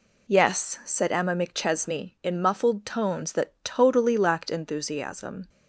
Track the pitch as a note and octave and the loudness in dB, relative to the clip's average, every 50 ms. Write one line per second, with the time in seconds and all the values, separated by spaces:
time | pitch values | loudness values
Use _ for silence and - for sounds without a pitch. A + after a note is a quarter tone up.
0 | _ _ _ _ _ - G#3+ F#3+ E3+ G#2 - - - - - - - - - - | _ _ _ _ _ 2 4 4 4 4 2 -4 -8 -8 -12 -14 -10 -8 -4 -2
1 | F3+ F3 - F3 F3+ F#3 F3 F3 F3 - _ - - E3 D#3+ D#3 - - E3 D3+ | 0 0 0 0 0 0 0 -2 -4 -4 _ -4 -2 -2 -2 -2 -2 -6 -6 -8
2 | F#3 F#3 _ _ - F3+ F3+ F3 F3+ F#3 G3 - - A#3+ A3+ G#3 G#3 - - A#3 | -8 -12 _ _ -6 -4 -2 2 2 0 2 4 2 2 2 0 _ -6 -4 -2
3 | A3 G3 F3 D#3 D#3 D#3 - E3 - - _ _ _ - - - B3+ C4 B3+ B3 | -2 -2 -2 -4 -6 -4 -2 -2 -2 -2 _ _ _ -8 2 4 4 6 6 4
4 | A3+ A#3+ A#3 G#3+ G3 F3 E3 D#3+ - - - E3 D#3+ - D3+ D3+ D3 - D#3 C#3+ | 2 4 2 4 2 2 2 0 -2 -6 -6 -6 -4 -4 -6 -6 -4 -6 -6 -6
5 | - - - - - - - - F#3 _ _ _ _ | -6 -8 -10 -10 -12 -10 -10 -10 -14 _ _ _ _